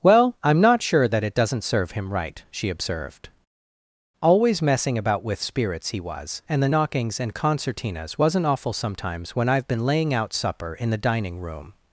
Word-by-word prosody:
"Well, 235 +6 +8
I'm 150 +2 +5
not 230 +3 +7
sure 150 - +4
that 110 -2 0
it 105 -2 -4
doesn't 115 -2 +1
serve 95 -8 0
him 95 -2 -7
right," 90 -5 -5
she - - -4
observed. - - -6 0.9
"Always 195 +4 +5
messing 135 -4 +2
about 105 -2 -1
with 105 -4 -5
spirits 105 - -3
he 105 - -5
was, 75 -4 -8
and 150 -3 +1
the 135 - +3
knockings 135 -7 0
and 120 -4 -5
concertinas 115 - -3
wasn't 160 +2 +2
awful 130 -4 0
sometimes 95 -5 -6
when 120 0 0
I've 135 -1 +2
been 120 -2 -2
laying 150 0 +1
out 110 -3 -2
supper 80 -1 -3
in 115 +4 -3
the 110 - 0
dining 105 -6 -2
room. 80 -4 -11
120 Hz, 185 wpm, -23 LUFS, 100-150 Hz, 0.9 s, Well